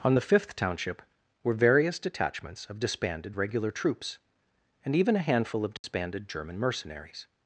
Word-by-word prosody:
On 130 0 +6
the 130 - +6
fifth 205 +9 +3
township 90 -3 -3 0.4
were 120 - +2
various 130 +9 +6
detachments - - -5
of 105 +1 -11
disbanded 100 -4 -3
regular 110 +2 -1
troops, - - -2 0.7
and 135 +2 -1
even 200 +6 +5
a 185 - -1
handful 115 -6 +1
of 105 - -4
disbanded 100 +1 -6
German 85 +5 -8
mercenaries. 80 -11 -4
110 Hz, 155 wpm, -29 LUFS, 95-130 Hz, 0.7 s, On